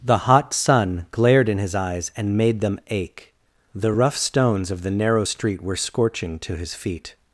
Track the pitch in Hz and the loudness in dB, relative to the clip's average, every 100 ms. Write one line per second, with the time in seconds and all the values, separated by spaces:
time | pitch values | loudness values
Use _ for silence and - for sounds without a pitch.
0 | 123 110 127 135 139 - - 131 98 90 | 2 0 6 4 4 -2 2 4 2 -4
1 | 87 - 120 135 113 98 101 98 92 90 | -6 2 4 6 4 0 -2 -2 -4 -4
2 | 85 - 104 104 113 110 104 101 _ 107 | -8 -6 -2 2 2 2 -2 -4 _ -6
3 | 85 - - _ _ _ _ 101 110 107 | -6 -12 -20 _ _ _ _ -4 0 2
4 | 131 - - 139 127 101 90 90 92 98 | 2 0 -2 2 2 0 -2 -6 -4 0
5 | 110 113 101 - 113 95 92 92 - - | 2 2 0 -2 -4 -4 -6 -6 -4 0
6 | 113 - 85 80 - 82 82 - 107 82 | 0 -2 -8 -8 -8 -8 -8 -8 -8 -8
7 | - _ _ | -12 _ _